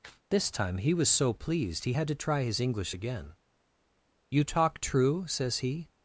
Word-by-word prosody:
This 200 -1 +3
time 95 -2 -3
he 155 - +2
was 155 -5 +4
so 135 -4 +6
pleased 115 - -3
he 125 - -1
had 155 +5 -1
to 150 - -2
try 145 -1 -1
his 115 -2 -1
English 110 -8 -2
again. 95 - -8 1.0
"You 145 +2 +3
talk 160 +2 +1
true?" 140 +7 +2
says 130 -5 -1
he. 145 +5 -4
135 Hz, 180 wpm, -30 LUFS, 115-155 Hz, 1.0 s, so